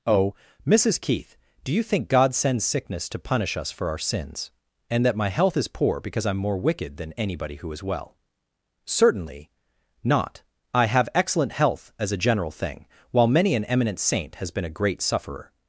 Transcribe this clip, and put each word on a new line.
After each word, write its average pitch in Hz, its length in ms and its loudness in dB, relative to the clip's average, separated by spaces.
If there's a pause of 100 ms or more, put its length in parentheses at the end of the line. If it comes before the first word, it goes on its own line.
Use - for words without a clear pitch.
"Oh, 101 260 4 (320)
Missus 131 320 4
Keith, - 400 -4 (260)
do 123 80 -2
you 208 120 0
think 160 260 -2
God 131 240 4
sends 127 320 0
sickness 101 440 -4
to - 100 -8
punish 113 360 -2
us 78 140 -6
for - 180 -6
our 80 120 -4
sins? - 500 -6 (400)
and 120 160 2
that 117 100 2
my 104 140 0
health 170 280 2
is 143 120 0
poor 92 320 0
because 104 260 -4
I'm 98 120 0
more 98 200 -2
wicked 92 400 -4
than 80 160 -8
anybody 80 440 -6
who 80 140 -8
is 76 120 -10
well?" 95 340 -6 (680)
"Certainly 82 680 0 (520)
not. 120 380 0 (320)
I 120 140 4
have 120 260 2
excellent 170 380 0
health 120 480 -2
as 101 120 -2
a 90 120 -2
general 104 260 2
thing, - 380 -8 (240)
while 120 160 6
many 160 260 4
an 107 120 0
eminent 117 340 0
saint 87 360 -2
has 90 160 -6
been 92 140 -2
a 78 100 -8
great 101 260 0
sufferer. - 500 -4 (160)